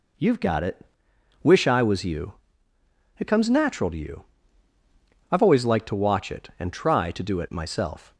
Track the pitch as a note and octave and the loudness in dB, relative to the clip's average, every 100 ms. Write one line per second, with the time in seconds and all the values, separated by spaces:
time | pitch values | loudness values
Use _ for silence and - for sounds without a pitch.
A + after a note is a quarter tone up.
0 | _ _ F3+ A#3+ - D#2 F2+ - - _ | _ _ 0 0 0 0 -2 -6 -20 _
1 | _ _ _ _ C3+ F#3 C#3+ B2 A2+ G2 | _ _ _ _ 4 6 6 2 2 0
2 | F#2+ D2+ - - _ _ _ _ _ _ | -2 -6 -8 -14 _ _ _ _ _ _
3 | _ _ G3+ G#3+ A3 C4+ D4+ - F#2 D#2+ | _ _ -2 0 2 2 0 -2 -6 -4
4 | D2 - - _ _ _ _ _ _ _ | -10 -14 -18 _ _ _ _ _ _ _
5 | _ _ _ F3+ G#3+ C3+ A#2+ A2+ - G2+ | _ _ _ 2 4 4 4 0 -2 -2
6 | G2+ G2 - - - _ F2 - D#3+ C#3 | 0 0 -4 -14 -14 _ -8 -4 -2 0
7 | E2+ - F#2 F#2 D#2+ E2 D#2 - F2+ D2 | -2 -6 -4 -4 -4 -8 -6 -6 -6 -8
8 | - | -20